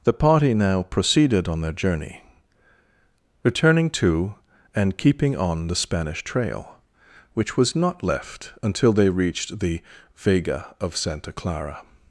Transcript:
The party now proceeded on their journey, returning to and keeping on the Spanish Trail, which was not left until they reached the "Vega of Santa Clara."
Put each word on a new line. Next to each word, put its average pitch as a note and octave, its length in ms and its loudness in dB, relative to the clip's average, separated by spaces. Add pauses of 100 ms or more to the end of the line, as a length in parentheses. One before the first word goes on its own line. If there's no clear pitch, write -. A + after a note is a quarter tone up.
The A#2 100 2
party D3+ 420 4
now F#2+ 260 2
proceeded G2+ 640 2
on D#2+ 140 -4
their D#2+ 100 -4
journey, D#2+ 520 -4 (1200)
returning D#3+ 480 2
to F2+ 440 0 (380)
and G2 240 0
keeping C#3 380 2
on E2 320 -2
the F2 80 -2
Spanish D#2+ 480 -4
Trail, E2 540 -6 (580)
which A2 200 -2
was B2+ 200 2
not E3+ 260 -2
left - 520 -6 (100)
until A2 300 2
they G2+ 160 4
reached F#2 500 -2
the E2+ 220 -4 (340)
"Vega D#2+ 680 -2
of F2+ 160 -6
Santa D#2 340 -8
Clara." D2+ 520 -8 (260)